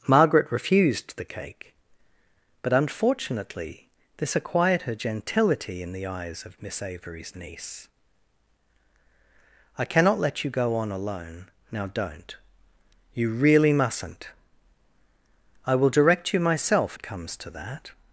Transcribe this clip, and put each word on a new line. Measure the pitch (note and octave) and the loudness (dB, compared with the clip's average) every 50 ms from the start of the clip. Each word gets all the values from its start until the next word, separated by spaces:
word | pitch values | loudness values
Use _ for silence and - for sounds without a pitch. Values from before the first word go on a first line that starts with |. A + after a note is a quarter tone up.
| _ | _
Margaret | - C3+ C#3+ D#3+ D#3 D#3 D3+ - - | 6 6 8 8 8 6 4 4 2
refused | A#2+ A2+ - - F#3 G3 F#3+ D3 G#2+ - - - - | -6 -6 0 2 4 4 4 4 2 -2 -8 -14 -14
the | - - | -14 -12
cake, | _ - - - - - _ - - _ _ _ _ - _ _ _ _ _ _ _ _ _ _ _ _ _ - | _ -10 -12 -12 -12 -14 _ -20 -20 _ _ _ _ -20 _ _ _ _ _ _ _ _ _ _ _ _ _ 0
but | B2 B2 | 2 2
unfortunately | C3 D3+ C#3+ - - G#3+ A#3+ C4+ - - - C3 G#2+ G2 _ - F#2+ E2 D#2 - - _ _ _ _ _ _ _ | 4 2 0 -2 0 0 0 0 0 -4 -6 -6 -6 -6 _ -8 -10 -10 -10 -10 -16 _ _ _ _ _ _ _
this | - D#3 C#3 - | -8 -6 -2 -2
acquired | D#3+ - - - E3+ F3 F#3 F#3 E3+ - | -4 -4 0 0 2 2 2 2 0 -2
her | C3 A2+ | -6 -6
gentility | G#2+ - A#2 A2 A2 - - - A3 A3+ G3 D3 - - - F#2 F2+ F2+ | -4 -4 -6 -6 -6 -6 -2 0 2 2 2 2 0 -2 -10 -10 -8 -8
in | F2 F#2 | -8 -8
the | F#2+ F#2+ | -8 -6
eyes | F#2+ F#2 F#2 F2 E2+ E2 - - | -6 -6 -6 -8 -10 -10 -12 -16
of | F2+ E2+ _ | -18 -16 _
Miss | G#2 G2 - - | -12 -12 -10 -8
Avery's | G2+ F#2+ F#2 F2 - F2 E2 E2 D#2+ - - | -8 -8 -8 -10 -12 -12 -12 -12 -14 -14 -14
niece. | F2+ F2 D2+ E2 - - - - - - _ _ _ _ _ _ _ _ _ _ _ _ _ _ _ _ _ _ _ _ _ _ _ _ _ _ _ _ _ _ _ _ _ _ _ _ _ _ | -14 -14 -14 -14 -14 -14 -14 -14 -16 -18 _ _ _ _ _ _ _ _ _ _ _ _ _ _ _ _ _ _ _ _ _ _ _ _ _ _ _ _ _ _ _ _ _ _ _ _ _ _
"I | - B2 | -6 -6
cannot | - - E3 E3+ F#3+ A3 | 2 4 6 6 6 4
let | G3+ E3+ C#3+ - - | 2 0 -2 -2 -4
you | - C#3 | -6 -4
go | B2 B2+ B2 A#2 A2+ | -2 0 0 0 0
on | A2+ A2 G#2+ | -2 -2 -4
alone. | G2+ F#2+ G2 G#2 G2+ F2+ E2+ E2 E2 F2 F#2 - _ _ _ _ | -6 -6 -6 -6 -6 -8 -10 -12 -14 -16 -18 -20 _ _ _ _
Now | A2+ G#2+ G2+ | -6 -6 -6
don't. | F#2+ - A2 G2+ F2 D2+ D#2+ - - - - _ _ _ _ _ _ _ _ _ _ _ _ _ _ _ | -4 -4 -4 -6 -6 -8 -14 -18 -20 -20 -20 _ _ _ _ _ _ _ _ _ _ _ _ _ _ _
You | A#2+ A#2 A2+ A2+ | -2 -2 -2 0
really | A#2+ C#3 D3+ D3+ D3+ D3+ D3+ D3 | 2 4 6 6 6 6 6 4
mustn't. | C#3+ C3+ A2+ - - - E2+ F2 _ - - - _ _ _ _ _ _ _ _ _ _ _ _ _ _ _ _ _ _ _ _ _ _ _ _ - _ | 2 2 0 -2 -8 -10 -12 -12 _ -18 -20 -20 _ _ _ _ _ _ _ _ _ _ _ _ _ _ _ _ _ _ _ _ _ _ _ _ -10 _
I | - C3 | 0 2
will | B2+ C3+ C3+ | 4 4 4
direct | B2+ D3+ D3 D#3+ F3 F3+ - - | 6 6 6 6 4 2 0 -2
you | - F#3 | 0 2
myself | E3+ E3 E3 D3+ - - A3 F3+ A2+ F2+ | 2 2 0 0 2 2 2 2 2 0
it | - - | -4 -12
comes | - - G2+ F#2 E2 D#2 - | -14 -10 -10 -10 -10 -10 -12
to | - - - | -12 -14 -14
that. | D#2+ D#2 D#2 G#2+ C3 D#3+ _ - - _ _ _ | -12 -12 -10 -10 -12 -12 _ -20 -20 _ _ _